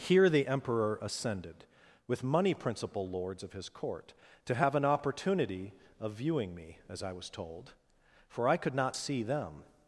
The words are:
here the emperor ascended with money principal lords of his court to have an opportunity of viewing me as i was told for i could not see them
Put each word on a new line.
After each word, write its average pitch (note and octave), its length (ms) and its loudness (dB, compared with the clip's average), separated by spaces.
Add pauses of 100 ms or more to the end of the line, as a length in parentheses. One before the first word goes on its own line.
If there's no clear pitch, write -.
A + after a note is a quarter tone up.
here F#3 300 8
the C#3 160 6
emperor A#2 520 2
ascended F#2+ 640 -4 (420)
with B2 160 -2
money E3 320 4
principal G2+ 520 -4
lords F#2 360 -6
of F#2+ 100 -14
his G2 160 -10
court - 460 -8 (300)
to B2 100 0
have C3+ 180 2
an C#3+ 100 2
opportunity C#3 920 0 (260)
of A2 140 -6
viewing A#2 420 -2
me E2 240 -14 (100)
as F#2 140 -8
i F#2+ 100 -6
was F2+ 160 -12
told F2 460 -12 (520)
for A#2+ 220 0
i D#3+ 80 6
could D#3 160 -2
not C3 240 0
see B2 300 -2
them G#2 400 -4 (220)